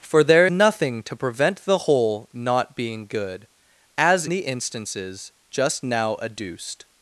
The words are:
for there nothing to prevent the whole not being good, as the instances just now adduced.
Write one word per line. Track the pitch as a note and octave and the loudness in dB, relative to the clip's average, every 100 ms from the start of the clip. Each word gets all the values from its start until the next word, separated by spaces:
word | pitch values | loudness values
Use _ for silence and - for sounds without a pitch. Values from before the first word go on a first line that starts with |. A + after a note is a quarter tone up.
for | - D#3 | 2 2
there | D3 D#3+ F#3 | 6 6 6
nothing | F3+ G#3+ - C#3+ A#2 | 4 2 2 -4 -4
to | - | -10
prevent | B2+ C3 A2+ D3+ G3 - | -6 -6 0 0 0 0
the | F#3+ | 0
whole | - C#3 A2+ G#2 - | 4 4 4 -2 -8
not | A#2+ A#2+ B2 - - | -6 0 0 -2 -6
being | A#2 A2 G#2 | -8 -8 -8
good, | A2 G2 F#2 G#2 _ _ _ _ - | -6 -6 -10 -18 _ _ _ _ 0
as | D#3+ F#3 E3 | 4 4 0
the | F#3 | -4
instances | - B2+ - A#2 G#2 G#2 F#2+ F#2+ - _ _ | -4 -6 -8 -10 -10 -8 -10 -12 -18 _ _
just | - C3+ - | -2 -2 -2
now | B2+ A#2 A2 G#2+ | -4 -2 -2 -4
adduced. | A2+ G#2+ G2 E2 - - - _ | -8 -10 -12 -10 -14 -16 -20 _